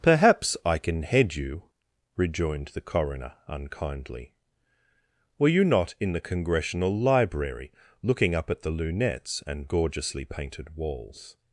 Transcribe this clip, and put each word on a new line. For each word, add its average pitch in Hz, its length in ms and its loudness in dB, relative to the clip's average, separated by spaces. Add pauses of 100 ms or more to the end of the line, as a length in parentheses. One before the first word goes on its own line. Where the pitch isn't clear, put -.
"Perhaps 170 640 4
I 82 140 4
can 82 240 -2
head 117 320 2
you," 71 340 -6 (460)
rejoined 78 540 0
the - 120 -10
coroner, 69 520 -2 (140)
unkindly. 69 840 -8 (1040)
"Were 147 100 4
you 175 160 4
not 110 360 4
in 95 140 0
the 85 80 -2
Congressional 87 760 0
Library 80 760 0 (320)
looking 101 320 2
up 80 140 -2
at - 140 -4
the - 80 -4
lunettes 80 760 -4
and 71 200 -8
gorgeously 73 580 -2
painted 71 520 -12
walls?" 65 600 -10 (160)